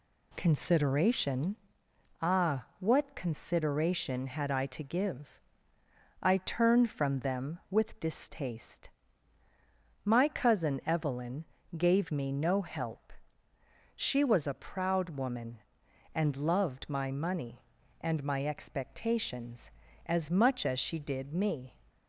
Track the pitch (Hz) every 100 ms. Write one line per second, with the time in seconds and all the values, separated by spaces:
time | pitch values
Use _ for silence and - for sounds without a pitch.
0 | _ _ _ - 170 151 - 170 143 139
1 | 196 247 - 127 165 214 _ _ _ _
2 | _ _ 165 185 175 135 - _ 185 269
3 | 294 - 175 151 - 170 151 143 165 180
4 | - 127 131 156 143 135 135 - 139 175
5 | 202 131 147 - _ _ _ _ _ _
6 | _ - 185 190 - - 233 240 233 -
7 | 139 135 135 127 135 170 _ 196 220 -
8 | 160 - - - 135 113 - - - _
9 | _ _ _ _ _ _ _ _ _ _
10 | 202 226 294 - 247 208 160 139 - 165
11 | 156 123 123 135 160 _ _ 165 175 190
12 | 180 147 143 139 160 196 170 156 120 110
13 | _ - - _ _ _ _ _ _ -
14 | - 269 285 196 143 131 - - 185 190
15 | 175 143 131 120 117 117 _ _ _ _
16 | - 156 151 139 147 185 175 127 - 139
17 | 135 135 165 185 120 120 _ _ _ _
18 | 165 156 139 139 143 151 - 143 131 -
19 | 226 233 - 123 120 120 - - - -
20 | - 170 151 180 240 262 143 131 - 160
21 | 143 131 135 165 208 143 127 - - _